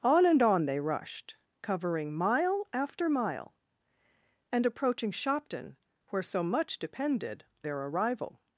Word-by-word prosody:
On 310 +9 +7
and 325 -6 +7
on 195 -8 +6
they 140 0 -1
rushed, 150 +1 -5 0.3
covering 175 -7 -2
mile 330 - +2
after 280 +6 -1
mile, 270 -5 -1 1.0
and 245 -1 +2
approaching 245 -2 0
Shopton 285 +8 -3 0.3
where 195 -2 -2
so 185 +1 -2
much 315 - -1
depended 265 - -3 0.2
their 145 -2 -4
arrival. 215 - -2
235 Hz, 125 wpm, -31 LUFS, 175-280 Hz, 1.0 s, On